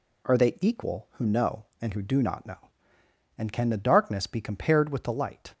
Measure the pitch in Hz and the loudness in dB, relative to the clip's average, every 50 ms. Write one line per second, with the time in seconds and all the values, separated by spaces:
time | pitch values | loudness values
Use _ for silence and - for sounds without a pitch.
0 | _ _ _ _ _ - 127 120 123 120 - - 185 214 233 - - 90 90 101 | _ _ _ _ _ 2 4 4 4 2 2 2 0 0 0 0 -4 -4 -4 -6
1 | - _ _ - 123 107 104 117 120 - - 110 - _ _ _ 117 113 92 104 | -8 _ _ -2 0 0 2 2 2 0 -2 -6 -16 _ _ _ -6 -4 -4 -4
2 | 98 101 131 139 123 90 - - - 113 95 - - _ _ _ _ _ _ _ | -4 -2 0 0 0 0 -2 -6 -10 -14 -16 -16 -18 _ _ _ _ _ _ _
3 | _ _ _ _ _ _ _ - 113 107 - - 120 120 113 104 101 127 147 208 | _ _ _ _ _ _ _ -8 -8 -4 -2 -2 0 0 -2 0 2 4 4 4
4 | - - 104 98 - - - 113 - - 104 - - - 160 151 151 151 139 123 | 4 2 -6 -6 -6 -6 -8 -8 -6 -6 -10 -4 0 2 2 2 2 0 -4 -6
5 | - 123 113 131 135 104 - _ _ - - _ | -4 -6 -4 -4 -6 -6 -8 _ _ -20 -20 _